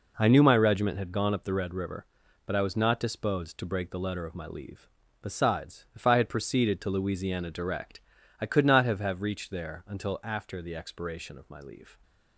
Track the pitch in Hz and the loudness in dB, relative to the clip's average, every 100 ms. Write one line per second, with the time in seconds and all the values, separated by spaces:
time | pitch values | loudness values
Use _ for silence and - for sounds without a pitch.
0 | _ - 110 131 143 117 110 98 101 90 | _ 2 6 8 8 6 6 4 0 -2
1 | 90 95 104 101 - 95 90 92 87 87 | -4 -2 0 -2 -2 -4 -4 -6 -8 -10
2 | _ _ _ _ - 101 98 107 113 120 | _ _ _ _ -4 -2 0 0 0 0
3 | 117 - 107 95 82 - 90 92 90 92 | -4 -2 -2 -2 -6 -10 -6 -4 -4 -6
4 | 92 90 82 82 80 80 69 - _ _ | -6 -6 -8 -10 -10 -10 -12 -16 _ _
5 | _ _ 104 - 127 90 73 - _ - | _ _ -12 0 2 2 -6 -18 _ -2
6 | 123 120 117 113 - 127 113 95 101 95 | 4 4 4 -2 0 2 2 2 0 0
7 | 98 95 95 92 87 82 87 82 - - | 0 -2 -2 -2 -4 -4 -4 -4 -8 -18
8 | _ _ _ _ 110 151 139 135 123 98 | _ _ _ _ 0 2 6 6 4 0
9 | 101 92 104 101 - 92 80 80 98 101 | -2 -2 -4 -4 -8 -8 -8 -10 -10 -6
10 | 101 92 110 107 - 92 85 80 - - | -4 -4 -4 -8 -6 -10 -8 -10 -10 -8
11 | 85 82 - 67 - 73 69 53 - - | -8 -8 -12 -16 -16 -16 -16 -16 -20 -20
12 | _ _ _ | _ _ _